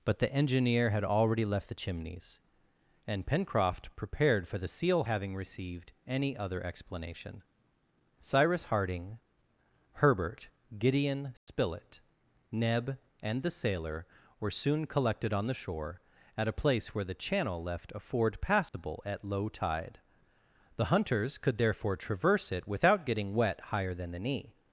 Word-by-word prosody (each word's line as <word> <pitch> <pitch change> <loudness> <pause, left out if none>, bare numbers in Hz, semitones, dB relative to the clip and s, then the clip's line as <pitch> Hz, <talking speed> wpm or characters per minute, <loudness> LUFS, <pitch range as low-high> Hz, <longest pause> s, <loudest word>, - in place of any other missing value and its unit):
But - - +1
the - - +1
engineer 130 -4 +4
had 105 -1 0
already 110 +3 +3
left 100 -1 -2
the - - -7
Chimneys, 85 -1 -7 0.7
and 100 -3 -4
Pencroft 105 - 0
prepared 110 -3 +2
for 100 - -5
the 95 -1 -5
seal 170 - +3
having 100 -4 -2
received 90 -2 -6 0.2
any 135 +1 -1
other 95 -3 -4
explanation. 85 -2 -9 0.8
Cyrus 160 +5 +4
Harding, 95 0 -2 0.7
Herbert, - - +3 0.3
Gideon 140 +3 +2
Spilett, - - -4 0.5
Neb, 115 +4 0 0.3
and 110 +5 -2
the 175 - 0
sailor 85 - -2 0.3
were - - -2
soon 150 +2 +1
collected 115 -6 0
on 100 +2 0
the 130 - 0
shore, 90 -5 -7 0.4
at 110 0 0
a 110 - 0
place 130 -9 +1
where 105 -2 -1
the 95 0 -6
channel 185 - -1
left 85 0 -7
a - - -6
ford 110 -1 0
passable - - 0
at 100 0 -6
low 100 +1 -2
tide. 80 -5 -4 0.8
The - - +2
hunters 140 - +2
could 135 -7 0
therefore 110 -4 +1
traverse 140 - +2
it 90 0 -4
without 150 - +5
getting 105 -5 -2
wet 115 -4 +2
higher 95 -4 -1
than 90 -1 -8
the 85 - -7
knee. 130 +6 -4
110 Hz, 145 wpm, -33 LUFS, 95-130 Hz, 0.8 s, without